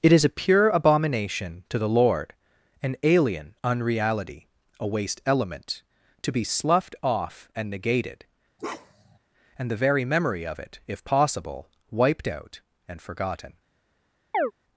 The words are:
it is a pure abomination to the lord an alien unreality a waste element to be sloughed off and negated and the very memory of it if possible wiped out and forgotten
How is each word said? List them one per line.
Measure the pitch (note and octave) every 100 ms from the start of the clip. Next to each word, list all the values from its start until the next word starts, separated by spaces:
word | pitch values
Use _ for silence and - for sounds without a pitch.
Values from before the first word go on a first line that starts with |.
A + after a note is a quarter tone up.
it | D#3+
is | E3
a | D3
pure | - - F#3+ G#3+
abomination | F3+ D#3 D3+ D#3 A#2+ G2+ - F#2 E2+ -
to | A#2
the | G#2+
lord | A2+ A#2+ E2 - _ _ _ _ _
an | C3 C3
alien | D#3 F3 C3 E2 D2+ _
unreality | A#2+ B2 A#2 A2+ A2 A2 F#2+ C2+ _ _ _ _
a | G#2
waste | G#2+ G2+ - -
element | C#3 G2 D2 - - _ _ _ _
to | -
be | A#2+
sloughed | G#2+ - D3 F3 - -
off | C3+ G#2+ E2+ - -
and | - G#2+
negated | G2 A2+ B2 - - - _ _ _ - - - _ _ _ _ _ _ -
and | B2
the | G#2+
very | C3 C#3
memory | B2+ D#3 D#3+ F#2 E2
of | D#2
it | - - -
if | G2+
possible | - C3+ D3 - D#2 C2+ - _ _
wiped | A2 B2+ D#3+ -
out | D2+ - - _ _ -
and | F2
forgotten | - - F#2+ F2 - - _ _ _ _ _ _ _ A5 B4 _ _